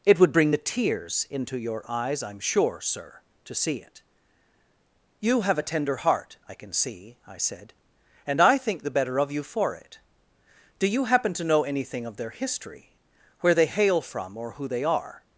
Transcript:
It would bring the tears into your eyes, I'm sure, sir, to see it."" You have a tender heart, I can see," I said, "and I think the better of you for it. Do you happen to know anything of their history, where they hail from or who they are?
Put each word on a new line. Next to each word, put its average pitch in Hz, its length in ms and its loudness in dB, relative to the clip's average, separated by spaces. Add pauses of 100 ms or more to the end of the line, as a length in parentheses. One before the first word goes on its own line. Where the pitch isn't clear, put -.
It 190 160 6
would 175 120 8
bring 151 220 6
the 151 60 4
tears 113 720 -2
into 131 280 -6
your 110 320 -6
eyes, 123 340 -4
I'm 104 160 -10
sure, 117 420 0
sir, - 400 -10 (220)
to 123 120 -12
see 151 220 -2
it."" - 260 -18 (1160)
You 233 200 2
have 180 180 0
a 147 100 -6
tender 143 280 -2
heart, - 400 0 (100)
I 98 80 -12
can 101 160 -16
see," 107 460 -8 (100)
I 95 100 -16
said, 98 360 -8 (520)
"and 143 160 0
I 226 160 8
think 202 260 -4
the 143 80 -4
better 127 280 0
of 143 140 0
you 147 100 -4
for 147 320 -2
it. - 240 -20 (800)
Do 190 80 0
you 240 180 0
happen 226 280 2
to 175 100 -6
know 156 220 4
anything 131 400 -4
of 113 100 -10
their 113 140 -6
history, - 680 -10 (440)
where 175 140 6
they 160 100 6
hail 190 360 2
from 98 360 -8
or 117 160 -8
who 139 160 -8
they 123 160 -2
are? - 400 -2 (120)